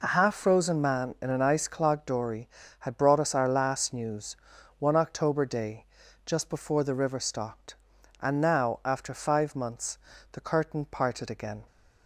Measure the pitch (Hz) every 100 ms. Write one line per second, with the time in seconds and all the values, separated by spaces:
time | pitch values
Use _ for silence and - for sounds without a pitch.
0 | - 170 202 - 196 185 170 160 143 131
1 | 127 - 131 131 135 156 - - 160 151
2 | - 127 120 110 120 - - _ - 120
3 | 143 147 147 139 131 135 135 135 - 123
4 | 113 104 - - _ - - _ 147 156
5 | 156 - 151 147 131 120 107 110 _ _
6 | - _ - 160 - 156 - 151 143 131
7 | 135 131 - - 107 - - - _ _
8 | - _ 131 143 160 156 120 - 131 135
9 | - 127 - 151 151 139 120 120 - -
10 | - - - - - 160 156 156 143 -
11 | 127 - 113 113 107 104 - _ _ _